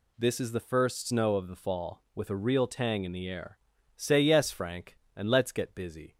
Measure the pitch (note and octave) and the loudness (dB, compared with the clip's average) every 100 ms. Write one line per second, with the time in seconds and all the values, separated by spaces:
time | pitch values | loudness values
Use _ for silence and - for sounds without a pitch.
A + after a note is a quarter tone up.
0 | _ - A#2 - B2 A2+ - B2+ B2+ - | _ -2 0 0 -4 -4 0 2 2 0
1 | - A#2+ A2 G2+ F#2 F#2 - F2+ E2 E2 | -2 2 2 2 -2 -8 -4 -4 -6 -10
2 | _ - G2+ G2 A2 C3+ B2 - A#2+ G#2+ | _ -10 -6 -2 0 0 0 -2 -2 -2
3 | F#2 F2+ F#2 F2+ - - _ _ _ _ | -4 -6 -6 -8 -10 -16 _ _ _ _
4 | - D3 D3 D#3 - - F2 F2 - _ | 2 4 6 4 4 -6 -6 -6 -12 _
5 | _ - G#2 C3 B2+ - F#2+ - F2+ D#2 | _ -6 2 2 2 -2 -6 -6 -10 -10
6 | D2+ | -16